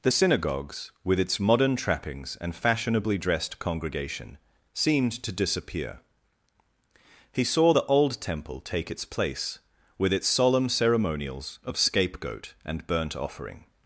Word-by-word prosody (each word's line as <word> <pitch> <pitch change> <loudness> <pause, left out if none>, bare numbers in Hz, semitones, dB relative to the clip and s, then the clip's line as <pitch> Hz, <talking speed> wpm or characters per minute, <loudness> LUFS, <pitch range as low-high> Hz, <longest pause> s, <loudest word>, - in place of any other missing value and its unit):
The 130 - +4
synagogues, 125 - +1
with 95 0 +2
its 95 +4 +1
modern 120 +6 +4
trappings 75 - -4
and 85 -1 -6
fashionably 115 -1 +1
dressed 85 - -2
congregation, 80 -4 -5 0.4
seemed 135 -6 +2
to 115 - -3
disappear. 90 - -3 1.3
He 125 - +1
saw 160 +7 +5
the 140 - +4
old 140 -2 +3
Temple 75 -6 -7
take - - -5
its - - -6
place, - - -3 0.4
with 95 0 +2
its 95 - +1
solemn 130 0 +4
ceremonials 80 - 0
of - - -7
scapegoat 95 -2 0
and 80 +1 -7
burnt 80 -3 -2
offering. - - -9
100 Hz, 130 wpm, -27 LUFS, 80-125 Hz, 1.3 s, saw